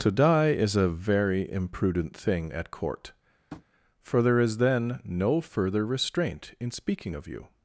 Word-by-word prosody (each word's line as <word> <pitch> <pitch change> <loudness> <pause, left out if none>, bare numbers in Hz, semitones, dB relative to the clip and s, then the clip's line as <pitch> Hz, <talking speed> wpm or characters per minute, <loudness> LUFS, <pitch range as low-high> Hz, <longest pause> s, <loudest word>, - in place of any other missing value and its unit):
To 110 - +4
die 155 - +5
is 110 -8 +2
a 95 -3 +4
very 95 +2 0
imprudent 90 -3 -3
thing 80 -2 -2
at - - -7
court, - - -7 0.9
for 120 - +1
there 120 0 +5
is 115 -2 +1
then 125 -1 +1
no 95 - 0
further 105 - -1
restraint 135 +8 -2
in 120 +1 -5
speaking 100 -4 -5
of - - -11
you. - - -13
105 Hz, 155 wpm, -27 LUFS, 95-125 Hz, 0.9 s, die